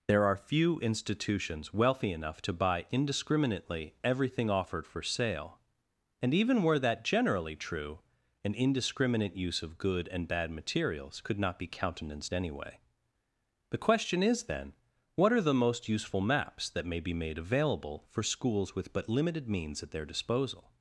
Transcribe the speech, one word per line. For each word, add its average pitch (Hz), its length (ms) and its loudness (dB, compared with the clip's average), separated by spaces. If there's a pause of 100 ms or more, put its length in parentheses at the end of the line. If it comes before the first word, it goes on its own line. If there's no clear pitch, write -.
There 104 180 6
are 98 120 4
few 160 420 2
institutions 104 920 -2
wealthy 117 380 4
enough 80 320 -6
to 101 100 -2
buy 87 380 2
indiscriminately 127 1120 0
everything 127 460 0
offered 92 360 0
for - 160 -8
sale, 85 580 -4 (640)
and 127 120 2
even 226 300 4
were 160 160 4
that 120 260 2
generally 104 500 2
true, 76 440 -6 (440)
an 101 120 0
indiscriminate 123 800 2
use 90 280 -2
of 80 140 -10
good 92 320 0
and 87 180 -4
bad 85 240 -2
materials 78 720 -4
could 104 160 -4
not 95 200 -2
be 90 80 -6
countenanced 80 680 -6
anyway. 82 460 -4 (920)
The - 80 -4
question 214 440 2
is 233 220 2
then, 69 280 -6 (420)
what 208 180 4
are 240 80 4
the 151 140 2
most 120 340 2
useful 104 320 0
maps 120 480 -2
that 82 160 -4
may 85 160 -2
be 85 140 -4
made 80 240 -4
available 90 680 -2
for - 160 -4
schools 104 520 -2
with - 180 -6
but - 160 -4
limited 147 400 0
means 80 340 -4
at 76 80 -14
their 78 140 -6
disposal. 117 760 -4